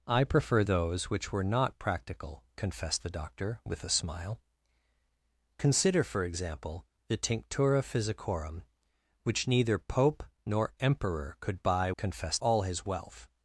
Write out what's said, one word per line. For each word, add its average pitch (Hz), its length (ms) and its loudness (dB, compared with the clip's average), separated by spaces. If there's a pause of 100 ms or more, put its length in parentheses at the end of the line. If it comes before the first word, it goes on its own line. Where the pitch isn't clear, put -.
"I 123 160 4
prefer 123 400 4
those 90 480 2
which - 220 -4
were 98 120 0
not 117 340 0
practical," - 680 -6 (120)
confessed - 480 -4
the 87 60 -6
doctor, 95 560 -6
with - 180 -6
a - 60 -8
smile. 87 500 -4 (1200)
"Consider 151 460 4
for 95 200 -2
example 85 640 -6 (220)
the 113 100 0
Tinctura 135 680 0
Physicorum, 92 800 -4 (600)
which - 240 -2
neither 120 300 4
Pope - 460 2 (220)
nor 107 340 0
Emperor 90 600 0
could 98 220 -6
buy 92 340 2
confessed - 460 -4
all 113 220 2
his 92 220 -4
wealth. - 440 -6 (160)